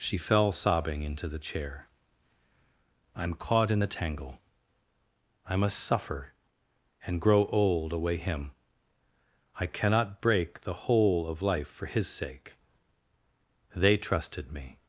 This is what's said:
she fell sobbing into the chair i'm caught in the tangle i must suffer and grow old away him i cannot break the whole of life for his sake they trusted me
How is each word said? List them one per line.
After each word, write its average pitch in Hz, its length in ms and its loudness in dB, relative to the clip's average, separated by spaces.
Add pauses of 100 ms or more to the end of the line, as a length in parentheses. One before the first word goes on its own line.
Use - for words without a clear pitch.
she - 140 -4
fell 104 340 4
sobbing 80 520 0
into 76 240 -6
the 78 100 -8
chair 71 500 -8 (1300)
i'm 87 200 -4
caught 113 340 2
in 104 120 2
the 101 60 2
tangle 71 540 -6 (1040)
i 92 120 0
must 101 200 2
suffer - 580 -2 (720)
and 87 140 -2
grow 104 280 6
old 90 440 2
away 85 240 0
him 76 380 -6 (1040)
i - 120 -2
cannot 107 540 0
break 101 400 0
the - 260 -8
whole 101 400 4
of 80 140 -6
life 87 260 0
for - 180 -10
his 104 220 -2
sake - 480 -8 (1200)
they 98 220 6
trusted 76 560 -4
me 67 240 -12 (120)